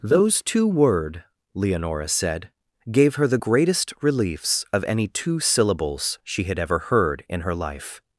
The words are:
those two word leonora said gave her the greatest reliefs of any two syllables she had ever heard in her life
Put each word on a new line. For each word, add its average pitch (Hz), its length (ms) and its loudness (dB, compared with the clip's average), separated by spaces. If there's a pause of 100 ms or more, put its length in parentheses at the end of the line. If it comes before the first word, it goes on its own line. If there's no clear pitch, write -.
those 185 380 4
two 220 260 0
word 95 580 2 (280)
leonora 82 540 -2
said 82 420 -4 (400)
gave 139 280 4
her 143 100 2
the 123 100 2
greatest 135 680 0
reliefs 117 680 0
of 101 140 0
any 110 240 0
two 165 320 -4
syllables 82 840 0
she - 200 -6
had 87 160 -4
ever 85 200 -2
heard 85 520 0
in 87 100 -4
her 85 160 -4
life 76 460 -8 (180)